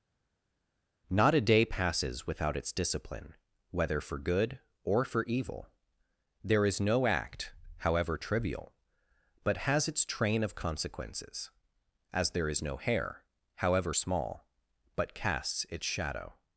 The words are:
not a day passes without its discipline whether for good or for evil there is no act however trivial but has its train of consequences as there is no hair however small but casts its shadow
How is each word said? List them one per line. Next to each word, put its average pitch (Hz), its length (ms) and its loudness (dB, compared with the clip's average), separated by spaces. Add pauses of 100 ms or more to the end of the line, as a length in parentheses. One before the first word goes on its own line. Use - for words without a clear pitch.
(1080)
not 110 260 6
a 147 60 6
day 110 260 8
passes 82 580 -2
without 76 320 -2
its - 160 -6
discipline - 640 -4 (340)
whether 80 320 0
for 73 160 -8
good 95 420 0 (240)
or 107 220 2
for 117 200 0
evil - 420 -4 (760)
there 104 220 4
is 101 160 2
no 113 240 4
act - 480 -2 (240)
however 82 400 2
trivial 104 560 -4 (680)
but 101 160 0
has 147 280 0
its - 160 -2
train 110 400 0
of 104 120 -4
consequences - 960 -6 (600)
as 90 200 0
there 80 180 0
is 76 140 -2
no 71 140 -4
hair 78 460 -2 (340)
however 90 360 2
small 76 560 -2 (480)
but - 200 -4
casts - 560 -4
its 82 140 -8
shadow 60 500 -6 (220)